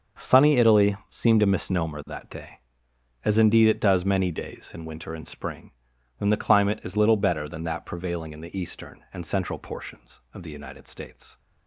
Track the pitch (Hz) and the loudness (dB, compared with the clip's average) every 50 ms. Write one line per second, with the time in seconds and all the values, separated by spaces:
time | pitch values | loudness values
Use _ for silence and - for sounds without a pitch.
0 | _ _ _ - - - - 131 147 151 143 123 117 113 107 107 101 101 98 - | _ _ _ -14 0 4 6 6 6 6 4 6 6 6 6 6 6 4 2 -2
1 | - _ - - - 120 113 107 104 98 98 92 - - 90 90 82 80 76 76 | -10 _ -10 0 2 4 4 6 4 4 2 0 0 -2 0 0 0 -2 -4 -8
2 | 73 - 76 - - _ - 78 - - - _ _ _ _ _ _ _ _ _ | -8 -8 -10 -10 -10 _ -12 -12 -12 -12 -20 _ _ _ _ _ _ _ _ _
3 | _ _ _ _ - 113 104 110 110 107 107 113 110 110 107 - - 101 95 90 | _ _ _ _ -2 2 4 4 4 6 6 6 6 4 4 2 2 2 2 2
4 | 87 98 98 95 95 90 80 78 78 76 78 - - - - 85 80 80 80 78 | 2 0 0 2 0 0 -2 -4 -8 -8 -12 -12 -14 -12 -10 -10 -8 -8 -8 -8
5 | - - 82 80 78 - - _ - 85 76 71 - - _ _ _ _ _ _ | -8 -8 -8 -8 -8 -10 -10 _ -8 -8 -8 -8 -14 -20 _ _ _ _ _ _
6 | _ _ _ _ 104 101 107 104 - - 107 101 101 98 - - - 92 87 107 | _ _ _ _ 0 0 0 0 2 2 2 2 2 0 -2 -4 -6 -6 0 0
7 | 107 110 113 101 98 95 82 78 76 76 76 80 82 82 80 78 - - 98 87 | 2 2 2 2 0 -2 -2 -2 -6 -8 -8 -6 -6 -6 -6 -8 -8 -10 -10 -8
8 | 87 90 87 85 80 87 85 78 82 85 - 95 90 - - - 85 71 73 - | -6 -4 -4 -6 -6 -8 -10 -12 -12 -8 -6 -6 -6 -6 -8 -12 -14 -16 -16 -20
9 | _ _ - 92 87 - - 98 90 - 87 78 - - - - - - - - | _ _ -10 -10 -6 -2 -2 -2 -2 -2 -6 -8 -8 -10 -10 -10 -10 -12 -16 -18
10 | _ - - - _ _ _ 104 82 82 73 71 71 67 67 71 - - - - | _ -20 -20 -20 _ _ _ -12 -12 -10 -10 -10 -12 -12 -14 -14 -14 -14 -10 -10
11 | 78 64 - _ - - - _ _ _ _ _ _ | -12 -12 -12 _ -18 -18 -18 _ _ _ _ _ _